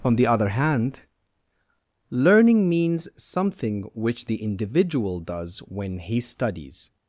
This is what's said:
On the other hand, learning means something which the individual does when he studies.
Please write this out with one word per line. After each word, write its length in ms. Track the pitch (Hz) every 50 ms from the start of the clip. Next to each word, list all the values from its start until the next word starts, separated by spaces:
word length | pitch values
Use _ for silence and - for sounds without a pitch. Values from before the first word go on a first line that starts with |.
| -
On 120 | 127 120
the 100 | 110 123
other 240 | 117 117 107 107 98
hand, 520 | 95 123 143 156 151 120 110 135 - - _ _ _ _ _ _ _ _ _ _ _ _ _ _ _ _ _ _ _ _ _ _
learning 580 | - 123 135 175 202 220 233 233 233 220 196
means 400 | 175 170 170 170 165 170 165 - - _
something 680 | - - - - 175 190 202 190 - - 110 104 101 95 - _
which 320 | 113 110 117 117 - -
the 160 | - 113 - 110
individual 760 | 107 101 95 113 98 120 165 190 175 156 135 107 95 90 87
does 400 | 82 - 87 87 87 85 85 - -
when 320 | - 95 98 98 95 92
he 240 | 90 85 92 113 120
studies. 680 | 117 - - - 131 113 90 80 73 67 69 - - - _ _ _